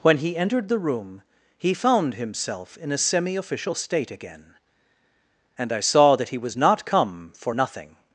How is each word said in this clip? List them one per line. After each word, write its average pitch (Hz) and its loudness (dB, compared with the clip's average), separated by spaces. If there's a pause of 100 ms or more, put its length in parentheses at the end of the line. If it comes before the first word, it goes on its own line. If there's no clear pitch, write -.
When 160 6
he 165 -6
entered 202 -2
the 226 0
room, 107 -6 (360)
he 185 0
found 190 2
himself 104 -8
in 151 -8
a 139 -2
semi 180 -2
official 180 -6
state - -4
again, 80 -16 (1040)
and 117 -4
I 107 -4
saw 143 8
that 120 -4
he 131 -6
was 117 -8
not 165 2
come 90 -2
for - -6
nothing. 98 -4 (180)